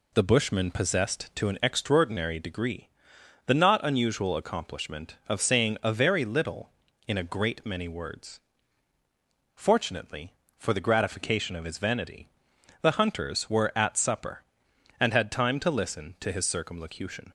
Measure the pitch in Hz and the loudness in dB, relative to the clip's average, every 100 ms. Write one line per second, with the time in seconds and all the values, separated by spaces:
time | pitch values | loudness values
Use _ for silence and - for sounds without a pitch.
0 | _ - 95 123 - 98 90 - 98 92 | _ 2 6 4 4 0 0 0 0 0
1 | 98 - - - 104 98 127 - - 147 | 0 -4 -10 -4 -2 0 -2 -2 2 4
2 | 143 107 82 82 85 82 120 104 _ _ | 4 -2 -4 -4 -8 -4 -6 -6 _ _
3 | _ - - _ - 135 185 214 147 135 | _ -20 -20 _ 0 4 6 4 2 0
4 | 117 107 95 80 - 90 82 - - 76 | 0 0 -2 -2 -4 -8 -8 -10 -8 -10
5 | 76 - - 107 - 123 110 110 110 110 | -12 -16 -4 -2 2 4 2 0 -2 2
6 | 147 190 110 127 139 107 - _ _ _ | 2 2 0 -2 -4 -8 -14 _ _ _
7 | - 98 87 95 110 - 110 92 85 85 | -4 -4 -2 0 -2 -2 -8 -6 -6 -8
8 | 80 - - - _ _ _ _ _ _ | -10 -10 -16 -20 _ _ _ _ _ _
9 | _ _ _ _ _ _ - 226 - 90 | _ _ _ _ _ _ 4 4 2 -8
10 | - 76 76 _ _ _ - 98 87 110 | -8 -12 -12 _ _ _ 0 0 4 4
11 | 101 - - 107 - 87 82 80 104 120 | 2 -2 -2 -2 -2 -6 -8 -2 -2 -2
12 | 90 - - _ _ _ - _ 156 - | -4 -12 -20 _ _ _ -20 _ 0 2
13 | 214 - 71 - - 110 107 113 107 - | 0 0 -4 -4 0 2 2 2 0 0
14 | - 110 - - _ _ _ _ _ _ | -2 -2 -6 -10 _ _ _ _ _ _
15 | 120 117 107 - 123 139 - 131 92 - | 2 2 2 0 0 0 0 0 -2 -6
16 | 73 - 104 92 - 87 - 87 80 - | -12 -8 -6 -4 -2 -4 -6 -10 -12 -10
17 | 95 - - | -10 -10 -14